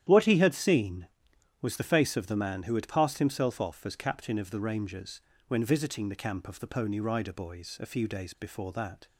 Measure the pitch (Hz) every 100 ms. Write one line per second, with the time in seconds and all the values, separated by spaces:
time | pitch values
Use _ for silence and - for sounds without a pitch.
0 | - 202 214 185 185 - - 156 101 90
1 | 87 _ _ _ _ _ 127 - - 165
2 | 143 - 98 104 98 95 92 113 - 160
3 | 151 - 143 - 127 - 92 - 104 -
4 | - - - 107 95 107 110 110 101 95
5 | 98 - _ _ _ 120 113 151 147 -
6 | 104 98 113 95 95 95 113 131 107 101
7 | 110 113 98 90 87 87 85 - - 127
8 | 110 98 92 - 107 - 95 110 101 92
9 | -